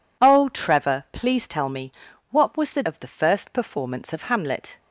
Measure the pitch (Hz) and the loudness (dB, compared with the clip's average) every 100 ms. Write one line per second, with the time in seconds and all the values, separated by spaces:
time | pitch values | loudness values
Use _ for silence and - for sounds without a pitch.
0 | _ _ 269 277 277 - - 147 143 135 | _ _ 6 6 4 -4 2 2 2 -4
1 | - - 247 254 - 160 139 135 131 _ | -6 -4 -2 -2 -2 -4 -4 -6 -12 _
2 | - _ _ 285 - - 302 294 185 - | -20 _ _ 0 0 0 -4 -2 -4 -6
3 | 131 - 160 196 - - - - 127 127 | -18 0 2 2 -2 -6 -6 -6 -6 -6
4 | - 160 - 240 147 127 - - _ | -8 -10 -4 -4 -2 -6 -8 -18 _